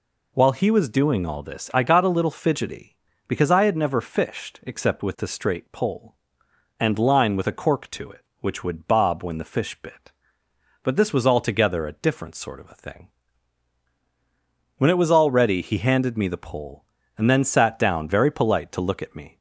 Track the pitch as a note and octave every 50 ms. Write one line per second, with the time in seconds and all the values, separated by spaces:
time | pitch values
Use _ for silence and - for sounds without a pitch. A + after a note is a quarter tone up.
0 | _ _ _ _ _ _ _ C3 C3 C3+ B2 - F#3+ G#3 A3 G#3+ E3 A2+ - C3+
1 | C#3 D3+ C3 F#2+ F2 D#2+ D2 D2 C#2+ D#2 C#2 - - - - B2+ B2+ B2+ D#3+ F3+
2 | F3+ F#3+ F3 E3+ E3+ D#3+ - - - E3+ D3+ - A#2 C2 C2 A1 - _ _ _
3 | _ _ _ _ _ - - - D3 C#3 F3 F#3 G#3 G#3+ F3+ D#3 D#3 C#3 C3+ A#2
4 | - - - - E3+ - - - - - _ - - - - - - A2+ G2 -
5 | - G2 F2+ - - - - - - G#2+ F2+ E2+ _ _ - - - G#2+ F2 -
6 | - - _ _ _ _ _ _ _ _ _ _ _ _ _ _ A#2 A2 G#2 G2+
7 | A2+ C3 C#3 C3+ B2 G#2+ G2+ F#2+ F#2+ G#2+ G2+ - - E3 C#3+ - - - - -
8 | - - - - _ _ _ _ - G2 F#2 - - F2+ E2+ E2 - - A2 A2+
9 | G#2 F2+ E2+ E2 - F2 E2 D#2+ D#2 - - A#2+ G#2+ - - _ - - - _
10 | _ - _ _ _ _ _ _ _ _ _ _ _ _ _ _ _ C3 C3+ E3
11 | G#3 - - C3 A2 C3 B2 A#2+ - - G2+ G#2 G#2+ G2 F2+ E2+ D#2 D2 D2+ _
12 | - D#3+ - - E2 D#2 - - - - C#2 C2 - - - _ _ - - -
13 | - _ _ _ _ _ _ _ _ _ _ _ _ _ _ _ _ _ _ _
14 | _ _ _ _ _ _ _ _ _ _ _ _ _ _ _ _ C3+ D3+ F3+ F3+
15 | F3 D#3 E3+ D#3+ D#3 D3 B2+ B2 B2 G#2+ F#2+ F2+ E2+ - A2 F2 F#2 C3 C3 C3
16 | B2+ C3 A#2 A2 G2+ F#2 F2 - - - - D2+ D2 C#2 C2+ - _ _ _ _
17 | _ _ _ - G#2+ A#2+ C3 C3+ C3+ - - C#3 A#2 A2 - - A2+ G2+ F2 D#2+
18 | D#2 D#2 F#2+ G2+ B2 D3+ - - B2 A2 G#2 E2 - - - - F#2 F#2 F#2+ -
19 | - - _ - - - _ _